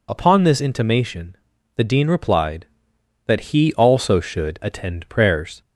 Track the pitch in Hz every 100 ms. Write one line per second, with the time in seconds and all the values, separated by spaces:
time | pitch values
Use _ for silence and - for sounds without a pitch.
0 | - - 175 196 175 135 139 131 113 120
1 | 120 87 85 - _ _ _ - 110 135
2 | 147 175 - 87 78 80 _ _ _ _
3 | _ _ - 110 - 147 156 - 120 131
4 | - 95 - 92 78 80 107 - 95 85
5 | - - 104 78 - - _